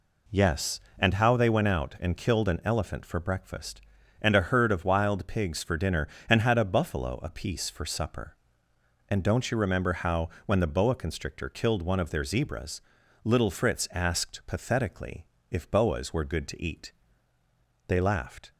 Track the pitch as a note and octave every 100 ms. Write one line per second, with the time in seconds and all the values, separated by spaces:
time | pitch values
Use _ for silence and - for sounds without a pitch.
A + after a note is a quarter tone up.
0 | _ _ _ F#2+ G2 D2 - - - -
1 | F#2+ G2 A2+ B2 A#2+ A2 G#2 F2 C#2 -
2 | F2 E2+ - A2 G2+ E2 - A#2 F2 C#2
3 | - F2 F2+ F#2+ - - - - - -
4 | _ _ A2 G2+ F2 B2+ A#2 F#2 F2+ F#2+
5 | G#2 G2+ - A2+ G2 D#2 - E2 F#2+ E2+
6 | D2 - - A2+ A#2+ A#2 G2+ G#2+ E3+ C#2
7 | B1 B1 E2+ - G2 D2 - - D2 -
8 | D2 B1+ A1 _ _ _ _ _ _ _
9 | _ G2+ F2+ A#2+ - A#2 G2 F#2 F2+ F2
10 | F2 E2+ E2 - - F#2+ E2+ D2+ A2 B2
11 | D#2+ - - - C2+ - A#2 G#2+ D#2+ F#2+
12 | E2 D#2+ C#2 G#2+ D3 A#1+ B1+ - _ _
13 | _ _ G#2+ B2 G#2+ - A#2+ - - F2+
14 | F2 E2+ - - - F#2 - B2 A#2+ -
15 | - - - _ _ F2 - G2 A2+ B1
16 | C2 E2 C#2+ E2 C#2 - E2+ - - _
17 | _ _ _ _ _ _ _ _ - F2+
18 | F#2 G2+ - - -